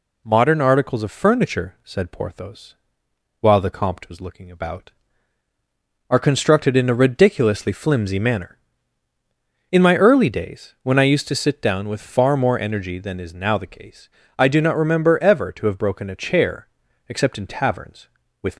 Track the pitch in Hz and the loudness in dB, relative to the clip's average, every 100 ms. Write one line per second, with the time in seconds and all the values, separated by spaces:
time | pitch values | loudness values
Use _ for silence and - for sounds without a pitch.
0 | _ _ 113 110 131 156 131 135 135 117 | _ _ 0 2 4 2 4 2 0 -6
1 | 107 - 196 247 190 - 92 _ - - | -6 0 0 2 -2 -4 -8 _ -12 -8
2 | 90 - 95 - 92 107 - _ _ _ | -8 -8 -10 -10 -16 -16 -20 _ _ _
3 | _ _ _ _ 110 104 90 - 98 90 | _ _ _ _ 2 2 0 -4 -6 -6
4 | - 85 92 _ 90 85 85 87 - _ | -16 -16 -16 _ -20 -12 -10 -10 -16 _
5 | _ _ _ _ _ _ _ _ _ _ | _ _ _ _ _ _ _ _ _ _
6 | _ 127 147 135 - 156 - 127 123 120 | _ 0 2 0 2 2 2 0 0 2
7 | 131 120 202 - 110 107 - - 156 135 | 2 4 2 4 0 0 -6 -6 -2 -2
8 | 98 98 113 110 - _ _ _ _ _ | -2 -2 -2 -4 -8 _ _ _ _ _
9 | _ _ _ _ _ _ _ 180 180 180 | _ _ _ _ _ _ _ 4 4 6
10 | 208 277 170 95 87 - - _ 131 135 | 4 4 2 -2 -8 -14 -20 _ 0 2
11 | 135 143 - 147 151 143 110 95 104 104 | 4 2 -2 -2 -2 -2 -2 -2 -6 -10
12 | - - 131 143 123 123 107 107 92 90 | -4 0 2 2 0 0 -4 -6 -6 -10
13 | 101 92 87 87 98 104 95 - - - | -8 -10 -12 -6 -2 -2 -4 -18 -20 -20
14 | _ _ _ - 135 156 160 147 156 165 | _ _ _ 0 2 2 0 0 0 2
15 | 160 160 135 127 90 - 110 98 104 95 | 2 4 2 2 -2 -4 -4 -2 -4 -4
16 | 98 92 - 180 98 - _ _ _ _ | -10 -10 -4 0 0 -4 _ _ _ _
17 | _ 117 135 - 98 - 131 95 - - | _ -4 -4 -4 -12 -4 -4 -4 -14 -20
18 | _ _ _ _ 95 | _ _ _ _ -8